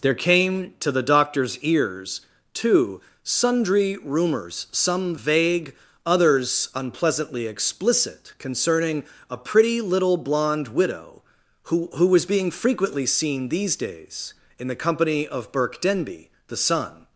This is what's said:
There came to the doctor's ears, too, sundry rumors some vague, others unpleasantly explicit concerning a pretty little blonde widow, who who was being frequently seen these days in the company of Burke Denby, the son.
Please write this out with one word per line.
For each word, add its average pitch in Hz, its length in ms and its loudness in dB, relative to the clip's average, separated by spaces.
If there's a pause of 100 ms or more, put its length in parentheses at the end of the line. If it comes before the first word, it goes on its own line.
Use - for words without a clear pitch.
There 135 140 2
came 185 640 2
to 147 120 0
the 127 120 2
doctor's 143 560 2
ears, 110 600 -2 (340)
too, 131 460 2 (220)
sundry 202 800 0
rumors 139 680 -2
some 180 440 -2
vague, 156 640 0 (300)
others 160 680 4
unpleasantly 131 720 -2
explicit - 960 -2
concerning 160 640 -2 (260)
a 123 80 -6
pretty 233 440 4
little 185 340 2
blonde 151 540 0
widow, 107 520 -2 (420)
who 170 320 -2
who 170 100 4
was 185 200 4
being 190 260 0
frequently 185 560 -2
seen 135 420 -2
these 175 260 -2
days 85 600 -10 (240)
in 127 100 -8
the 127 80 -4
company 156 500 0
of 131 240 -8
Burke 127 300 -2
Denby, 139 480 -4 (200)
the 117 100 -8
son. 127 460 -2 (100)